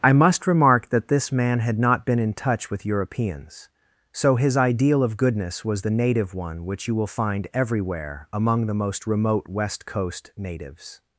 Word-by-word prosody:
I 130 +1 +8
must 165 +7 +5
remark 140 -9 +5
that 120 -3 0
this 145 -1 +1
man 120 -2 +1
had 115 -1 -1
not 125 +1 +2
been 125 -2 +2
in 110 -2 0
touch 120 +3 -3
with 100 0 -7
Europeans, 100 - -5 0.4
so 135 -2 +3
his 135 +2 +2
ideal 130 +2 +3
of 115 -3 -1
goodness 105 -7 -1
was 105 -3 -3
the 110 - -2
native 115 -3 0
one 85 -2 -8
which 100 +4 -7
you 115 - -1
will 110 -1 -1
find 100 -3 -4
everywhere 90 - -3
among 115 +2 +1
the 105 - -3
most 100 0 -3
remote 110 -2 0
West 105 +1 -4
Coast 95 -4 -7
natives. 85 -8 -12
110 Hz, 180 wpm, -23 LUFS, 100-125 Hz, 0.4 s, I